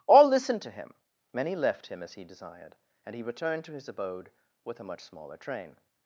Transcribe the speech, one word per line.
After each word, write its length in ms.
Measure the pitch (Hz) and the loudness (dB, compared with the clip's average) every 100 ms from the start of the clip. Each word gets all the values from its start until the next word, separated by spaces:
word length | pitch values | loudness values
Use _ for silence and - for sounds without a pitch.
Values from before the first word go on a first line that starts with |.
| - | 10
All 200 | 247 294 | 10 10
listened 360 | 262 269 220 | 6 2 -4
to 80 | 120 | -4
him, 220 | 101 64 - _ _ _ | -12 -14 -18 _ _ _
many 240 | 120 147 | -6 -4
left 320 | 185 131 101 - | 0 0 0 -10
him 140 | 90 | -12
as 120 | 87 | -12
he 100 | - | -14
desired, 520 | 90 92 90 87 80 - _ _ | -18 -16 -16 -16 -20 -20 _ _
and 100 | - | -14
he 60 | 117 | -10
returned 420 | 113 120 165 160 | -10 -6 -4 -6
to 60 | 160 | -8
his 160 | 147 127 | -14 -12
abode 440 | 104 98 92 - _ _ _ | -8 -8 -8 -14 _ _ _
with 140 | - 117 | -14 -12
a 60 | |
much 160 | 101 87 | -12 -12
smaller 360 | - 80 76 76 | -14 -18 -16 -14
train. 400 | - 123 85 - _ _ | -10 -10 -10 -20 _ _